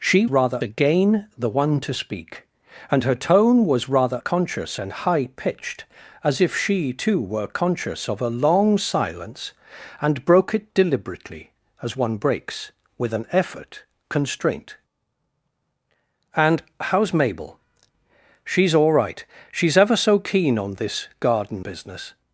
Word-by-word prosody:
She 190 Hz, +4 st, +4 dB
rather 130 Hz, -2 st, +1 dB
again 185 Hz, -, +2 dB
the 120 Hz, -2 st, -2 dB
one 145 Hz, +3 st, +1 dB
to -, -, -5 dB
speak, -, -, -9 dB, 0.4 s
and 135 Hz, -3 st, +2 dB
her 130 Hz, 0 st, +2 dB
tone 215 Hz, -, +5 dB
was 125 Hz, -4 st, 0 dB
rather 130 Hz, -2 st, +1 dB
conscious 175 Hz, +6 st, -3 dB
and 95 Hz, -1 st, -7 dB
high 155 Hz, -, -1 dB
pitched 130 Hz, -, -7 dB, 0.4 s
as 150 Hz, +4 st, +1 dB
if 180 Hz, -, +2 dB
she, 180 Hz, -10 st, 0 dB
too, 195 Hz, -, -1 dB
were 105 Hz, 0 st, -4 dB
conscious 175 Hz, -, -3 dB
of -, -, -5 dB
a 120 Hz, -, -1 dB
long 170 Hz, -, +3 dB
silence 200 Hz, 0 st, -4 dB, 0.5 s
and 150 Hz, -3 st, -1 dB
broke 185 Hz, +4 st, +5 dB
it 215 Hz, 0 st, -3 dB
deliberately, 175 Hz, -9 st, -2 dB, 0.3 s
as 120 Hz, -, -6 dB
one 115 Hz, -4 st, -2 dB
breaks, -, -, -3 dB, 0.3 s
with 120 Hz, -2 st, -3 dB
an 110 Hz, +1 st, -4 dB
effort, 185 Hz, 0 st, -3 dB, 0.3 s
constraint. 145 Hz, -4 st, -3 dB, 1.6 s
"And 155 Hz, 0 st, +4 dB, 0.2 s
how's 195 Hz, 0 st, +1 dB
Mabel?" 140 Hz, -, -1 dB, 0.9 s
"She's 180 Hz, -2 st, +2 dB
all 155 Hz, 0 st, +5 dB
right. 460 Hz, -, 0 dB, 0.3 s
She's 170 Hz, -1 st, +2 dB
ever 205 Hz, +4 st, +7 dB
so 210 Hz, -1 st, +4 dB
keen 180 Hz, -, +1 dB
on 100 Hz, -1 st, -5 dB
this -, -, -5 dB
Garden 105 Hz, -4 st, -1 dB
Business." 95 Hz, -3 st, -12 dB
150 Hz, 135 wpm, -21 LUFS, 120-185 Hz, 1.6 s, ever